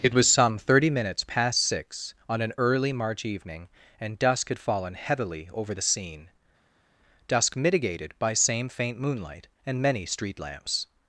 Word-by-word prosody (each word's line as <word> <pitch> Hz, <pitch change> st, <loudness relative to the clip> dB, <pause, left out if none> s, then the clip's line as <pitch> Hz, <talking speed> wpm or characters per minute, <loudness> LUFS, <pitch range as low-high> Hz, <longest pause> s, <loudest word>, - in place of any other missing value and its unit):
It 125 Hz, -1 st, +4 dB
was 125 Hz, -1 st, +7 dB
some 115 Hz, -3 st, +7 dB
thirty 135 Hz, +9 st, +4 dB
minutes 115 Hz, -, -2 dB
past 120 Hz, 0 st, +2 dB
six -, -, -4 dB
on 115 Hz, 0 st, -2 dB
an 115 Hz, 0 st, -2 dB
early 130 Hz, +3 st, +2 dB
March 110 Hz, -3 st, -4 dB
evening, 90 Hz, -5 st, -9 dB, 0.3 s
and 110 Hz, -1 st, -9 dB
dusk 130 Hz, -1 st, +2 dB
had -, -, -4 dB
fallen 90 Hz, -2 st, -3 dB
heavily 95 Hz, -, -5 dB
over 110 Hz, -1 st, -5 dB
the 95 Hz, -, -9 dB
scene, 85 Hz, -4 st, -1 dB, 1.0 s
dusk -, -, +2 dB
mitigated 130 Hz, -, 0 dB
by 110 Hz, -1 st, 0 dB
same 115 Hz, +3 st, +3 dB
faint 120 Hz, -1 st, -4 dB
moonlight 120 Hz, -, -6 dB, 0.2 s
and 130 Hz, -1 st, -4 dB
many 130 Hz, -10 st, +1 dB
street 100 Hz, +3 st, -5 dB
lamps. -, -, -4 dB
115 Hz, 160 wpm, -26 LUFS, 95-130 Hz, 1.0 s, was